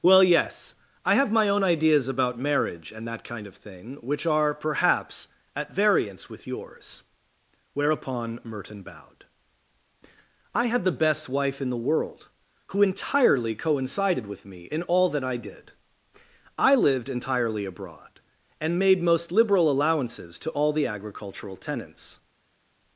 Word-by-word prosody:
"Well, 190 +1 +8
yes. 175 -2 +2 0.3
I - - +4
have 275 -6 +3
my 220 -2 +3
own 200 0 +2
ideas 160 -6 +3
about 125 -2 -1
marriage 130 - -1
and 110 +1 -9
that 115 0 -7
kind 115 -3 -8
of 100 - -13
thing, 105 +7 -12
which 145 +6 -3
are, 155 -2 +2
perhaps, 150 0 +1 0.3
at - - -6
variance 195 - +1
with - - -13
yours." - - -9 0.7
Whereupon 130 -6 -2
Merton 105 -2 -9
bowed. - - -17 1.3
"I 240 - +2
had 240 -5 0
the 180 -8 0
best 155 -4 +2
wife 140 +1 -1
in 130 - -2
the 120 -1 -4
world, 155 +3 -2 0.4
who 200 - 0
entirely 190 - +4
coincided 150 - +1
with 100 -1 -10
me 90 -3 -15
in 155 +2 -2
all 180 +1 +3
that 145 -5 -3
I 130 -1 -2
did. - - -13 0.9
I 270 - +6
lived 135 - +2
entirely 125 -5 -1
abroad, 95 -3 -12 0.4
and 160 +3 -1
made 190 -1 +4
most 170 0 +3
liberal 200 -6 +4
allowances 135 - 0
to - - -2
all 150 0 +1
the 150 -1 +1
agricultural 100 -2 -8
tenants. - - -7
140 Hz, 145 wpm, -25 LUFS, 115-170 Hz, 1.3 s, Well